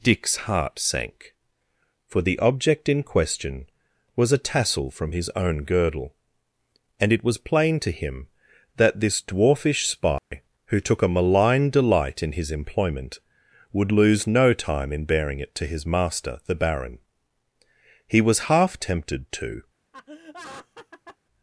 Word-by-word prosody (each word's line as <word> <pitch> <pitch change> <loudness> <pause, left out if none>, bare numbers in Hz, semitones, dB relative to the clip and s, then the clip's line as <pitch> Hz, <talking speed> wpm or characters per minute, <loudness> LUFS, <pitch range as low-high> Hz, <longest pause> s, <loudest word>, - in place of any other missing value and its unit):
Dick's - - +3
heart - - -2
sank, - - -3 0.7
for - - -1
the 90 -2 0
object 135 +6 +2
in 145 0 +2
question 70 - -2 0.5
was 120 +2 +2
a 140 - +6
tassel 70 - -1
from 80 +5 -7
his 85 -1 -4
own 85 -5 -3
girdle; 85 -1 -1 0.9
and 105 +2 +4
it 115 - +3
was 120 -1 0
plain 155 +4 +1
to - - -3
him 70 -4 -9 0.5
that 105 - +4
this 100 -2 +2
dwarfish 140 +9 +2
spy, 70 -2 -2 0.3
who - - +1
took - - -1
a - - +5
malign 100 +10 +4
delight 115 - +2
in 80 -3 -3
his 80 -2 -6
employment, 75 - -5 0.5
would 100 +1 0
lose 105 0 +5
no 125 +2 +5
time 70 -7 -5
in 75 +1 -6
bearing 75 -3 -1
it - - -11
to - - -4
his 80 -2 -8
master, 85 0 -2
the - - -2
baron. 65 -6 -4 1.1
He 110 - +5
was 115 +7 +2
half 180 +4 +4
tempted 80 -8 -6
to - - -9
90 Hz, 140 wpm, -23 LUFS, 75-120 Hz, 1.1 s, a